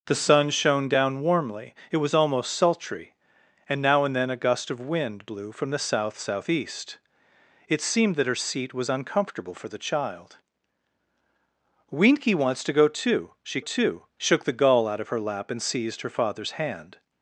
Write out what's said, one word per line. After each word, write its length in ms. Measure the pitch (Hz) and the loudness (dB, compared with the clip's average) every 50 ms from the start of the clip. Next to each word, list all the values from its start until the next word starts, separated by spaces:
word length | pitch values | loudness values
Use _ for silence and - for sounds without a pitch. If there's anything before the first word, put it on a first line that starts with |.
| _ | _
The 80 | - 147 | -2 -4
sun 340 | - - - 151 147 147 147 | 0 4 6 6 6 6 2
shone 400 | 143 - - 156 143 139 135 131 | -2 0 2 2 2 2 0 2
down 320 | 135 135 135 135 135 135 | 2 2 2 2 -2 -2
warmly; 540 | 143 165 175 170 151 117 104 104 123 127 _ - - _ | 0 0 0 0 0 -4 -8 -10 -12 -14 _ -20 -10 _
it 60 | - | -2
was 180 | 160 147 143 165 | -2 0 2 4
almost 400 | 160 156 147 135 127 120 - - | 4 4 4 2 -2 -2 -4 0
sultry, 580 | - 180 175 165 - - - 101 82 82 - _ _ _ _ _ _ _ _ _ _ _ - | 2 2 2 2 0 -6 -10 -10 -10 -10 -16 _ _ _ _ _ _ _ _ _ _ _ -4
and 140 | 139 139 139 | -4 0 4
now 200 | 139 143 147 143 | 4 4 4 4
and 120 | 139 135 | 2 2
then 160 | 127 127 127 | 0 0 0
a 60 | 127 | -2
gust 340 | 123 - 123 123 - - - | 0 2 2 2 0 -2 -8
of 80 | 135 120 | -8 -8
wind 480 | 123 139 165 165 147 117 104 101 - | -4 -4 -2 -2 -2 -4 -6 -10 -12
blew 240 | - 110 101 101 107 | -10 -10 -8 -8 -10
from 180 | 110 - 143 135 | -6 -6 -4 -4
the 100 | 143 139 | -2 -4
south 380 | - - - 110 107 107 - | -2 0 0 0 0 -2 -6
southeast. 800 | - - - 101 98 - - 170 151 107 - - - - - - _ _ _ _ _ _ _ _ _ _ _ _ _ _ | -6 -6 -4 -4 -4 -2 -2 -2 -2 -2 -6 -10 -14 -14 -14 -16 _ _ _ _ _ _ _ _ _ _ _ _ _ _
It 140 | _ 156 151 | _ -2 -2
seemed 340 | - - - 226 226 208 175 | -2 -2 2 2 2 2 2
that 100 | 143 135 | 0 0
her 100 | 127 123 | 0 0
seat 380 | - - - - 139 127 127 - | -2 -4 -6 -4 -6 -6 -6 -6
was 160 | 127 127 131 | -6 -2 -2
uncomfortable 640 | 131 135 135 - - 202 202 - - - 90 90 87 | -2 -2 -4 -2 -2 -2 -2 0 -8 -10 -10 -10 -12
for 140 | - - | -12 -12
the 100 | 113 104 | -12 -12
child. 640 | 104 - - 165 147 139 113 90 85 87 _ - _ _ _ _ _ _ _ _ _ _ _ _ _ _ _ _ _ _ _ _ _ _ _ _ _ _ _ _ _ _ _ | -10 -6 -4 -4 -2 -2 -4 -8 -10 -16 _ -20 _ _ _ _ _ _ _ _ _ _ _ _ _ _ _ _ _ _ _ _ _ _ _ _ _ _ _ _ _ _ _
"Wienke 420 | 139 143 190 240 285 294 - 233 196 | 0 4 6 6 6 4 2 0 2
wants 300 | 151 135 127 131 - - | 4 2 0 0 0 -4
to 100 | - 139 | 0 4
go 140 | 147 151 | 6 6
too!" 460 | 151 - - - 247 214 113 82 - _ _ _ | 6 4 -2 0 0 0 0 -2 -6 _ _ _
she 180 | - - 135 | -6 -6 -6
too, 460 | - - - - 240 151 82 90 _ _ _ | -6 -4 0 0 0 0 0 -4 _ _ _
shook 300 | _ - - 170 151 - | _ 2 2 2 2 2
the 60 | - | -4
gull 360 | 127 113 139 135 131 120 113 107 | 0 4 6 6 6 6 4 2
out 120 | 104 104 | -2 -4
of 100 | 104 - | -4 -4
her 100 | 127 117 | -4 -4
lap 280 | 104 107 104 98 101 - | -2 -4 -4 -6 -6 -6
and 140 | 123 117 | -6 -6
seized 400 | - - - 131 113 113 - - | -4 -4 -4 -2 -4 -4 -6 -6
her 80 | - 120 | -10 -6
father's 420 | - - 120 107 98 - - - | -2 0 0 0 -2 -4 -8 -8
hand. 460 | - - 160 143 104 82 80 - - _ _ _ _ _ | -6 -4 -6 -6 -6 -8 -14 -20 -20 _ _ _ _ _